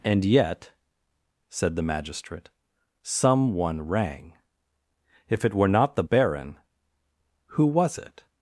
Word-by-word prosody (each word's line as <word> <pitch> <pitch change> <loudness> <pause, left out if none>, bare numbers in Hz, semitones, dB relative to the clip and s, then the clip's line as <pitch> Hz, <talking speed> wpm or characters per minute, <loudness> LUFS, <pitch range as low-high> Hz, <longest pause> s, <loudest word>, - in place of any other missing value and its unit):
"And 100 -3 +1
yet," 135 +7 +2 0.8
said 80 - -3
the 85 - -3
magistrate, 75 -1 -7 0.5
"some 130 -3 +2
one 85 -3 -3
rang. 80 -3 -5 0.9
If 115 0 -2
it 115 -3 +1
were 100 0 +3
not 140 +9 +3
the - - 0
baron, 75 - 0 0.9
who 150 - +2
was 170 +2 +1
it?" - - -17
100 Hz, 120 wpm, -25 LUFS, 80-130 Hz, 0.9 s, were